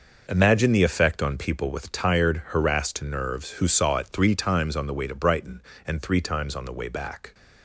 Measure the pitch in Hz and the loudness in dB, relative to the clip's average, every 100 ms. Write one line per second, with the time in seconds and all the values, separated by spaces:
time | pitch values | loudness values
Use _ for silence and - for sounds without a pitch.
0 | _ - - 92 101 110 123 110 85 - | _ -20 -2 4 6 6 6 6 4 4
1 | 80 - 73 67 - 76 67 71 - - | 2 2 -4 -2 -4 -4 -4 -6 -8 -2
2 | 92 87 85 80 - 82 78 73 71 - | 2 4 2 0 -2 0 2 0 -4 -8
3 | 73 71 65 65 - - 90 - 78 67 | -6 -6 -6 -8 -10 -2 0 2 2 0
4 | - - 98 101 - 90 78 73 71 69 | -4 0 2 2 0 0 0 -4 -4 -4
5 | 67 67 85 82 85 92 - - - 80 | -6 0 0 0 -4 -16 -18 -14 -6 -6
6 | - 92 - 78 71 67 64 60 60 73 | 0 0 0 -4 -4 -8 -10 -10 -8 -8
7 | 67 - - _ - _ | -8 -12 -18 _ -20 _